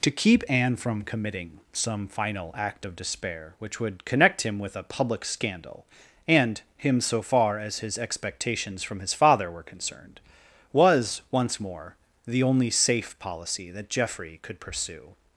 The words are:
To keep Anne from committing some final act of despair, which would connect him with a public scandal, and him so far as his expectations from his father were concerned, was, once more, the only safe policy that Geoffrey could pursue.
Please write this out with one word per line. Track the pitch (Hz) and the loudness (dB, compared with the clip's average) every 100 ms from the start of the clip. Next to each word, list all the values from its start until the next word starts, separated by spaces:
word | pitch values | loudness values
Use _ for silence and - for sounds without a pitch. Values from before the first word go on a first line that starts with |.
To | 151 | 0
keep | - 214 233 - | 4 6 6 6
Anne | 127 123 120 | 2 4 2
from | 123 107 | -2 -2
committing | - 117 107 95 85 - _ | -4 -4 -4 -4 -10 -16 _
some | - - 104 95 | -6 -4 -4 -6
final | - 107 101 82 - | -2 -2 -2 -8 -4
act | 104 - | -6 -6
of | 101 | -12
despair, | 87 92 - 95 82 78 - | -10 -8 -6 -6 -8 -12 -14
which | 110 - | -12 -6
would | 113 92 | -6 -6
connect | - 127 185 - | -2 4 4 4
him | 113 101 | -6 -4
with | 101 98 | -6 -8
a | |
public | - - 123 110 - | -10 -2 0 0 -6
scandal, | - 113 92 78 - - - - _ - | -4 -4 -4 -12 -18 -20 -20 -20 _ 4
and | 160 120 107 _ _ | 4 4 -2 _ _
him | 143 123 | 2 2
so | - 113 | 2 -2
far | 104 131 110 104 | 2 4 4 0
as | 107 - | -6 -6
his | 110 104 | -6 -6
expectations | 117 - 104 - 120 110 104 92 | -6 -4 -6 -4 -4 -4 -6 -8
from | - 101 | -8 -8
his | 95 | -6
father | - 151 123 90 | 4 6 6 2
were | 85 | -8
concerned, | - 90 - 65 - - _ - - _ _ | -16 -10 -10 -10 -20 -20 _ -20 -20 _ _
was, | 135 185 151 110 - _ | 6 8 6 2 -6 _
once | 131 120 - | 0 0 -4
more, | 101 85 85 - _ _ - | -8 -10 -14 -18 _ _ -4
the | 127 | 2
only | 131 131 120 | 4 4 4
safe | - - 120 - - | 2 2 2 -2 -12
policy | 98 85 85 - 90 | -10 -10 -8 -8 -8
that | 95 104 | -12 -6
Geoffrey | - 117 - 82 80 | -2 -2 -4 -12 -14
could | - - | -16 -14
pursue. | - - - 80 65 - _ | -10 -8 -8 -10 -18 -20 _